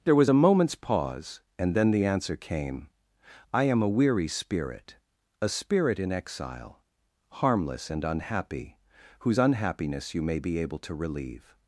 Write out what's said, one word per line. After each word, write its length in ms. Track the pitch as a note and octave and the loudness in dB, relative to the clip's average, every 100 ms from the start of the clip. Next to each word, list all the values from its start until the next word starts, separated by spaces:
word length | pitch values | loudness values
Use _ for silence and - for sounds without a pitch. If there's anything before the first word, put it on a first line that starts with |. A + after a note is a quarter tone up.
There 120 | - | 6
was 160 | D3 C3+ | 6 8
a 60 | |
moment's 420 | C3+ E3+ G3 E3+ - | 8 8 6 2 -2
pause, 640 | - G2+ D2 C2 D#2+ - _ - | 0 0 0 -8 -14 -18 _ -2
and 160 | F2+ | 0
then 160 | F2 A2 | 4 4
the 140 | G#2+ | 4
answer 320 | G2+ G2 - D#2 | 2 0 -4 -8
came, 520 | - D#2+ C#2+ C2+ C#2+ _ _ _ - - _ | -6 -6 -6 -8 -14 _ _ _ -20 -20 _
"I 120 | A#2+ | 0
am 180 | C#3 A#2+ | 2 2
a 60 | G#2 | 2
weary 400 | G#2 C#3 A2 D#2+ | 2 2 2 -2
spirit 680 | - - F2+ C2+ A1 - - _ _ _ _ | -6 -4 -4 -4 -10 -18 -20 _ _ _ _
a 60 | G#2+ | -4
spirit 500 | - - G3 D3+ F#2+ | -4 -2 0 2 0
in 140 | F#2 | -2
exile 680 | F#2 - - C2 B1 A1+ - _ _ _ _ _ | -4 -6 -12 -10 -12 -16 -20 _ _ _ _ _
harmless 600 | - C3+ A2+ D2 B1+ - | -4 0 0 -2 -6 -6
and 140 | D#2 | -4
unhappy, 760 | D#2+ D#2+ - G#2+ - C#2+ C2+ _ _ _ - _ | -2 -4 -4 -6 -6 -10 -12 _ _ _ -20 _
whose 200 | B2 A2 | 0 2
unhappiness 760 | C3 B2 G2+ D#2+ D2+ C#2 - | 2 2 -2 -4 -6 -6 -6
you 120 | E2+ | -4
may 160 | D#2 D#2+ | -2 -4
be 180 | F2 E2 | -4 -4
able 220 | E2 D2+ | -4 -8
to 160 | - D#2 | -10 -8
relieve." 580 | E2 D2 C2 A#1+ _ _ | -6 -6 -10 -12 _ _